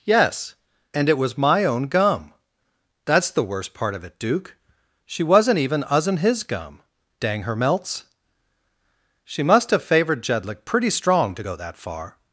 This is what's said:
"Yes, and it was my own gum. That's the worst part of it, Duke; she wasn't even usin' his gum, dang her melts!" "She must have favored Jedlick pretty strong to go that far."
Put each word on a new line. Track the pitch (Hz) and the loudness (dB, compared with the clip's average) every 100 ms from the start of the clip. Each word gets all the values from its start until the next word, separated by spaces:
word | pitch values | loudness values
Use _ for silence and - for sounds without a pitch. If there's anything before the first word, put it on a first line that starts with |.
"Yes, | - 220 127 - - _ _ _ _ | 4 4 4 0 -14 _ _ _ _
and | 147 143 | -2 2
it | 143 | 2
was | 131 123 | 0 0
my | 139 180 | 2 2
own | 185 120 135 | 2 -2 0
gum. | 180 202 117 76 _ _ _ _ _ _ _ | 2 2 0 -8 _ _ _ _ _ _ _
That's | - 160 - | 2 2 2
the | - | -2
worst | 104 98 - | -2 -6 -8
part | - 110 | -6 -6
of | 98 | -6
it, | 85 _ | -14 _
Duke; | 110 165 - _ _ _ _ _ | -4 -4 -4 _ _ _ _ _
she | _ - | _ -6
wasn't | 160 196 220 196 | 4 4 6 0
even | 131 147 135 | 0 -2 0
usin' | 147 165 185 | 0 0 0
his | 202 233 | 0 -2
gum, | - 98 78 71 _ _ _ _ | -6 -8 -8 -18 _ _ _ _
dang | 113 104 | -4 -4
her | 98 | -4
melts!" | 110 127 175 - - _ _ _ _ _ _ _ _ _ _ _ _ | -2 0 0 -4 -12 _ _ _ _ _ _ _ _ _ _ _ _
"She | - - | -12 -4
must | 147 220 - | 4 4 4
have | 202 | -2
favored | - 160 160 143 | 4 2 2 -2
Jedlick | 113 113 98 104 | -2 -4 -4 -12
pretty | - 240 226 | -4 -2 0
strong | - 180 185 113 | -2 0 2 0
to | 95 | -4
go | 101 85 | -8 -8
that | 85 80 | -10 -12
far." | 90 80 82 _ _ | -12 -10 -12 _ _